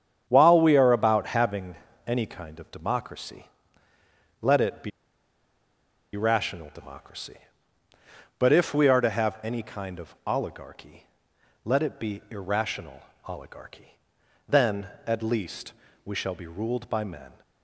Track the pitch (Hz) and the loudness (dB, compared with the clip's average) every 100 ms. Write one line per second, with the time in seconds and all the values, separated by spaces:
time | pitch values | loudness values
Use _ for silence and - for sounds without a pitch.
0 | _ _ _ 127 160 170 160 143 127 120 | _ _ _ 6 8 8 6 6 6 4
1 | 110 110 - 120 120 101 92 85 - _ | 4 2 0 0 0 -2 -8 -14 -20 _
2 | - 123 107 - 80 80 82 - 87 123 | -4 -4 -4 -8 -14 -14 -16 -8 -4 -4
3 | - - - - - _ _ _ _ _ | -6 -14 -14 -16 -20 _ _ _ _ _
4 | _ _ _ _ 117 139 107 - 107 _ | _ _ _ _ 2 2 2 -4 -14 _
5 | _ _ _ _ _ _ _ _ _ _ | _ _ _ _ _ _ _ _ _ _
6 | _ 101 110 113 - 90 76 - 71 69 | _ -2 2 2 -2 -10 -14 -16 -16 -18
7 | - - - - _ _ _ _ _ _ | -18 -16 -16 -18 _ _ _ _ _ _
8 | _ - _ _ 127 160 170 147 143 131 | _ -20 _ _ 6 6 4 2 4 4
9 | 120 110 110 - 110 120 107 104 95 90 | 2 0 -2 -4 -8 -8 -8 -10 -10 -10
10 | 82 - - 127 98 80 69 - - - | -14 -12 -4 -4 -4 -10 -18 -18 -20 -20
11 | _ _ _ _ _ _ 107 139 151 - | _ _ _ _ _ _ -2 0 0 -4
12 | 110 98 _ 104 95 101 110 - 82 67 | -8 -8 _ -12 -2 -2 -2 -8 -12 -18
13 | - _ - 85 69 67 64 - - _ | -20 _ -12 -12 -12 -18 -18 -20 -20 _
14 | _ _ _ _ - 143 120 101 98 - | _ _ _ _ 0 2 2 -2 -8 -12
15 | - 113 113 117 90 - - _ _ _ | -4 -2 0 -2 -4 -12 -16 _ _ _
16 | - 101 98 87 85 85 113 123 - 110 | -10 -6 -6 -8 -10 -6 -4 -4 -4 -4
17 | 107 76 67 - _ _ | -4 -10 -16 -20 _ _